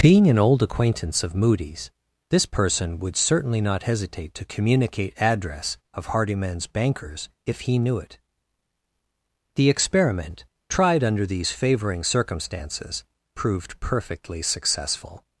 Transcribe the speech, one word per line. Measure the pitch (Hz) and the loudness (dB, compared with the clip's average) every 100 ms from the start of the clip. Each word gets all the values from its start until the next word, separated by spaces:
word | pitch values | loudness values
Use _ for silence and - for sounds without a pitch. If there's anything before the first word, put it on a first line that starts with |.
Being | 147 196 | 10 8
an | 190 113 | 8 6
old | 107 135 | 6 4
acquaintance | 110 - 117 110 85 - | 2 2 0 0 -4 -4
of | 90 | -4
Moody's, | 90 113 101 76 80 - _ _ _ _ | 0 2 2 -2 -10 -16 _ _ _ _
this | 180 - | 0 0
person | - 95 - 87 85 | 0 0 0 -4 -4
would | 92 | -4
certainly | - - 165 135 113 | -2 2 0 0 0
not | 104 95 | 0 -2
hesitate | - 113 95 - 80 | -2 -4 -4 -8 -12
to | - | -12
communicate | - - 107 131 120 - 95 - | -10 -2 2 4 2 -2 -6 0
address | 110 113 90 73 - - _ | 0 0 -4 -8 -8 -10 _
of | - - | -12 -4
Hardyman's | 113 104 101 95 87 | -2 -2 -2 -4 -6
bankers, | - 107 123 135 - 76 - _ | -6 -2 -2 -2 -8 -12 -14 _
if | - 113 - | -8 -4 0
he | 123 | 0
knew | 120 113 | 0 -2
it. | - - _ _ _ _ _ _ _ _ _ _ _ _ _ | -6 -20 _ _ _ _ _ _ _ _ _ _ _ _ _
The | - 139 | 2 4
experiment, | 139 - 190 165 92 78 - - _ _ | 4 2 2 2 0 -6 -14 -20 _ _
tried | - 180 170 | 2 4 4
under | 117 107 | 2 0
these | 98 92 87 | 0 -2 -4
favoring | - 131 127 104 87 | -2 0 0 0 -4
circumstances, | 82 123 - 87 - 92 76 - - - _ _ _ | 0 0 -2 -4 -6 -8 -8 -10 -10 -12 _ _ _
proved | - 117 95 - - | -4 -2 -2 -6 -10
perfectly | - 123 - 85 - 85 | -4 -4 -4 -12 -10 -8
successful. | - - - - 73 - - - _ _ | -6 -4 -4 -4 -6 -8 -10 -20 _ _